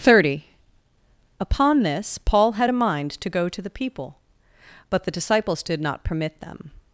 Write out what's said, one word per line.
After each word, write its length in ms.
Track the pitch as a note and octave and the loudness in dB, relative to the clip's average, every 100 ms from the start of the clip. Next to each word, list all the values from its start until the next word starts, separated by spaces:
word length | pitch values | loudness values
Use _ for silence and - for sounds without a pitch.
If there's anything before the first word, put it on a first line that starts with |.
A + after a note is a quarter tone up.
Thirty 460 | C4 A3+ D3+ D3 _ _ _ _ _ _ _ _ _ _ | 8 6 6 -4 _ _ _ _ _ _ _ _ _ _
Upon 440 | F#3 - C#4+ D4+ | -6 2 4 4
this 340 | F#3+ D3 - - | 2 -2 -6 -4
Paul 360 | - G#3 A3 | 2 4 4
had 180 | G#3+ B3 | 2 0
a 100 | B3 | 2
mind 320 | A3+ D3 D3 - | 0 0 -4 -8
to 80 | F#3 | -4
go 220 | F3+ F3 | -2 -4
to 100 | - | -6
the 100 | F#3 | -12
people, 460 | - C4 - C3+ - _ _ _ _ - - _ | -8 -8 -8 -14 -16 _ _ _ _ -20 -20 _
but 140 | F#3 | -4
the 80 | F#3 | -2
disciples 500 | E3+ - A3 G#3+ D#3+ | -6 0 0 0 -6
did 200 | - D#3+ | -4 -4
not 240 | D3+ - - | -4 -4 -6
permit 340 | D#3+ D#3 _ | -4 -6 _
them. 320 | - - D3+ - _ | -18 -16 -18 -20 _